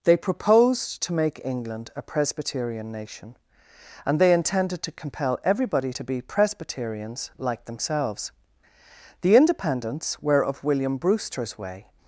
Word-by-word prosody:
They 170 0 +7
proposed 225 +8 +3
to 175 - -1
make 155 -5 -1
England 115 -3 -6
a - - -7
Presbyterian 125 -7 -3
nation, 110 +2 -12 0.7
and 145 +2 +1
they 180 -1 +7
intended 180 +1 +1
to 165 - -3
compel 145 -4 -4
everybody 190 - +1
to 130 +1 -8
be 130 0 -4
Presbyterians 125 - -3
like 125 -3 -4
themselves. 120 0 -3 0.9
The 190 +5 +6
Independents 160 - +3
were 145 -1 +3
of 140 0 -5
William 135 -2 0
Brewster's 135 - -1
way 95 +1 -11
140 Hz, 130 wpm, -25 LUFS, 120-175 Hz, 0.9 s, They